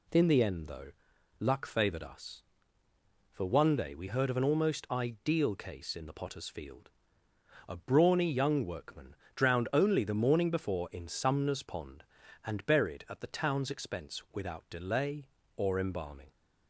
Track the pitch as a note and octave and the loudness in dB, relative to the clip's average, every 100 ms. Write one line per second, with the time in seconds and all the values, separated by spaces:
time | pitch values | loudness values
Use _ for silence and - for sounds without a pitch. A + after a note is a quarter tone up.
0 | _ E3 F3 C#3 G#2+ F2 D2+ C2+ C#2 _ | _ 4 6 6 4 0 -6 -10 -12 _
1 | _ _ _ _ A2 C3+ - - G#2 E2 | _ _ _ _ -2 -2 -2 0 0 0
2 | D2 - - - _ _ _ _ _ _ | -10 -14 -16 -16 _ _ _ _ _ _
3 | _ _ _ - F#2 B2+ D#3 C#3 D2+ C#2+ | _ _ _ -6 2 4 4 2 -2 -6
4 | F#2+ A#2 C3 B2 C3+ D#3 D#3+ D3+ - B2+ | -4 -2 0 0 0 2 0 -4 -6 -4
5 | B2 A2+ - D#3+ C#3 G2 - C#2 - E2+ | -4 -4 -2 0 0 -2 -10 -12 -10 -10
6 | D#2 - F2+ F2 - - C#2+ B1+ - _ | -10 -8 -10 -8 -12 -12 -12 -14 -20 _
7 | _ _ _ _ _ - - F2 - C#3 | _ _ _ _ _ -20 -12 -12 4 6
8 | F3 F3+ F3 B2+ C#3+ D3 F#2 D#2+ - - | 6 4 2 2 2 2 0 -6 -10 -18
9 | C2+ - - - C3 B2 A#2 C#3+ G#3 F3+ | -18 -20 -20 2 4 4 4 4 4 2
10 | G2+ G#2 A#2+ D#3+ F3 E3 - F#2 F2 F2 | 2 2 4 4 2 0 -2 -2 -4 -8
11 | E2+ - C3 C#3 C#3+ C#3 - E2+ C#2 C2 | -8 -2 0 2 0 -2 -6 -8 -8 -16
12 | - _ - - - G#2 - D3+ F#2+ C#2+ | -20 _ -20 -12 -6 -6 2 2 2 -4
13 | - - - - D#3 C#3 C3 C#3 - F#2 | -14 -12 -12 -2 0 0 -2 -6 -6 -8
14 | D2+ - - G2+ F#2 E2 _ E2+ F#2 A#2 | -8 -14 -10 -8 -6 -10 _ -10 -2 -2
15 | C#3+ D3 C3+ _ _ - G2 F#2+ F#2+ F2 | -2 -8 -14 _ _ -2 0 0 0 -4
16 | D2+ C#2 C2+ _ _ _ | -8 -12 -20 _ _ _